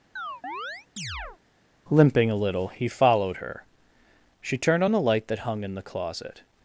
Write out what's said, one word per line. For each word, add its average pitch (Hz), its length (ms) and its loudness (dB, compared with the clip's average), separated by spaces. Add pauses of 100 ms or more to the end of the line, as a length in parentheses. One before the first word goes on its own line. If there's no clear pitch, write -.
(1900)
Limping 139 400 6
a 107 60 0
little 95 320 -2
he - 220 -6
followed 107 480 4
her. - 260 -12 (800)
She - 160 -4
turned 170 260 2
on 196 80 2
the 220 100 2
light 110 280 2
that 110 120 -4
hung 107 220 -6
in 95 140 -6
the 95 80 -10
closet. - 580 -10 (240)